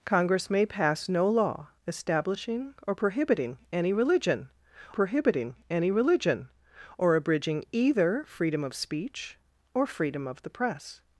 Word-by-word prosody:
Congress 185 -2 +2
may 200 +1 +4
pass 155 -7 0
no 185 0 +3
law 205 -8 +1 0.2
establishing 190 - -2
or 200 - 0
prohibiting 205 - 0 0.2
any 175 +1 +1
religion 245 - +2 0.4
prohibiting 200 - +1 0.2
any 170 +2 +2
religion, 250 - +2 0.5
or 175 -3 +5
abridging 155 -1 0
either 235 - +3
freedom 160 -3 -2
of 135 -2 -6
speech 155 - -6 0.4
or 265 +2 +3
freedom 145 - -4
of 130 - -10
the - - -10
press. 250 0 -5
185 Hz, 130 wpm, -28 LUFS, 160-230 Hz, 0.5 s, or